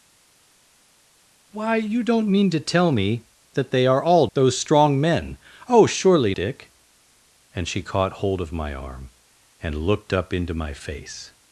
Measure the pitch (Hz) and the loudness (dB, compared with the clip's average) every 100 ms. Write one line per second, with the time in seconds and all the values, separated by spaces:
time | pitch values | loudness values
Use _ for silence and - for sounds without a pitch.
0 | _ _ _ _ _ _ _ _ _ _ | _ _ _ _ _ _ _ _ _ _
1 | _ _ _ _ _ 208 220 226 214 233 | _ _ _ _ _ -8 -2 -2 -2 -2
2 | 233 233 214 196 196 160 - 170 180 120 | 0 0 2 2 2 0 0 2 2 2
3 | 95 113 _ _ _ - 131 131 127 131 | 0 -2 _ _ _ -6 0 2 4 2
4 | 156 175 123 - 131 123 - 147 147 139 | 4 4 4 2 2 0 2 4 4 2
5 | 160 139 69 67 - - - 240 170 - | 0 0 -4 -14 -20 -20 2 4 4 4
6 | 190 170 110 92 92 139 - _ _ _ | 2 4 2 -2 -6 -8 -20 _ _ _
7 | _ _ _ _ _ 95 87 101 85 98 | _ _ _ _ _ -10 -8 -8 -4 -2
8 | 95 - 101 92 82 82 76 67 67 65 | -2 -2 -4 -4 -6 -8 -8 -10 -14 -16
9 | 64 _ _ _ _ _ 82 73 82 104 | -18 _ _ _ _ _ -8 -4 -2 -2
10 | - 92 87 92 87 80 78 71 - 73 | -2 -4 -2 -6 -6 -6 -8 -10 -14 -14
11 | 65 - - _ _ | -16 -18 -20 _ _